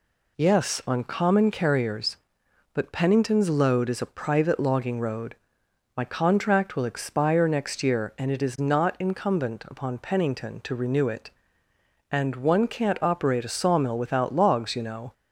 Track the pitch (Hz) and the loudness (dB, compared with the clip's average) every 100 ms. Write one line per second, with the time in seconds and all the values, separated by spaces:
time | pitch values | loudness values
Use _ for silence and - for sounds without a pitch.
0 | _ _ _ - 165 202 - - - 123 | _ _ _ 0 2 4 0 -6 -2 -2
1 | 120 - 175 202 214 - 165 139 117 107 | -2 -2 2 4 4 2 0 2 0 -4
2 | 147 - _ _ _ _ _ - - - | -6 -8 _ _ _ _ _ -6 -6 0
3 | 170 220 220 214 185 147 135 123 120 123 | 4 4 4 2 2 2 4 2 0 -4
4 | - - - 151 156 - 139 131 123 120 | -6 -8 0 2 2 0 0 0 -2 -4
5 | 117 110 113 - _ _ _ _ _ - | -4 -6 -10 -14 _ _ _ _ _ -8
6 | 123 - 170 196 214 196 190 - 120 - | -8 0 2 2 2 0 0 -4 -4 -6
7 | - - 151 165 165 147 - - 135 120 | -4 0 2 2 2 0 -4 -2 0 0
8 | 107 - 131 135 135 123 139 147 175 - | -2 -6 -4 -2 -2 -2 0 2 0 -2
9 | 185 190 202 185 123 113 - - 131 123 | -4 -2 -2 0 -2 -6 -14 -10 -8 -8
10 | - 190 160 123 113 110 - 120 123 139 | -2 0 0 -2 -8 -12 -8 -4 0 0
11 | 131 110 - _ _ _ _ _ _ _ | 0 -4 -12 _ _ _ _ _ _ _
12 | _ 143 135 127 139 180 226 - 220 180 | _ -2 -2 0 2 2 0 0 -2 0
13 | 170 175 143 123 117 - 180 170 131 117 | -2 0 0 0 -4 -2 2 2 2 -2
14 | 123 135 127 147 202 120 113 123 113 110 | -2 -2 0 2 2 2 -2 -6 -6 -10
15 | 120 _ _ | -14 _ _